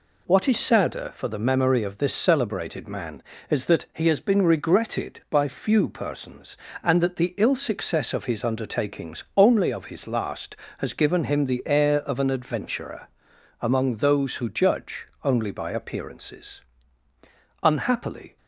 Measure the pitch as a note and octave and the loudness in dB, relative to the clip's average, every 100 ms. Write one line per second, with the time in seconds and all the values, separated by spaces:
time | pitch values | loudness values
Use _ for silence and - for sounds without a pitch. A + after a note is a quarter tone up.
0 | _ _ - F#3+ C4+ A#3+ - A3+ D3 - | _ _ 2 2 4 0 2 4 2 -2
1 | D2+ - B2 G#2 A#2 C3 C3 B2+ G#2 G2 | -10 -6 -6 -2 0 2 4 2 0 -2
2 | C#3 - - D#3 A2+ G2 E2+ B2 - G2+ | -4 0 2 2 2 -2 -6 -8 -8 -8
3 | E2 D2 - - - C#3+ - E3+ - - | -8 -10 -16 -20 -2 -2 2 0 0 0
4 | E3 D3+ - G3 F3 D#3+ D#3 G3 A3+ - | 0 0 2 2 4 2 4 2 2 -6
5 | C#2+ - _ D3 C#3+ - - A3 C3+ - | -6 -12 _ 0 0 -4 2 4 2 -4
6 | F2 - - - - - - - - E3+ | -8 -8 -14 -16 -20 -20 -18 -4 2 4
7 | F3 F3 F3 - A3+ C4 - G3+ - D#3+ | 2 0 -2 2 2 2 -2 -4 -2 -2
8 | C3 A#2+ - A2 A#2+ A2+ A2 - G#2+ - | -2 -4 -2 -2 -2 -2 -4 -2 -4 -6
9 | E2 D#2 - - G#3+ A3+ E3 G#2 - - | -10 -10 -2 6 6 6 2 -2 -8 -12
10 | - A#2 E2 D2 - - - - C3 - | -4 -2 -2 -6 -10 -14 -20 -6 -6 0
11 | D3 F3 B2 D3 C3+ B2 - D3 D3 D3 | 2 2 0 0 0 -2 0 2 4 2
12 | C#3+ B2+ C3+ C3 B2+ A#2 F#2+ - D2+ - | 0 -2 -2 -2 -4 -6 -6 -8 -8 -12
13 | - _ _ _ _ _ A#2 C3 C3 A2 | -16 _ _ _ _ _ 0 0 0 0
14 | C#3+ D3 C3+ - A#2 - F3+ D2 - - | 2 2 0 -4 -4 2 2 0 -6 -14
15 | - _ C#3+ B2 G#2+ F#2+ E2+ A2 - G#2 | -16 _ 0 0 0 -4 -4 -6 -6 -6
16 | C#2+ - - - - - _ _ _ _ | -6 -12 -16 -16 -16 -20 _ _ _ _
17 | _ _ _ _ _ _ D#3 D3+ - A#3+ | _ _ _ _ _ _ 0 2 0 -2
18 | A2 - - _ | -2 -8 -16 _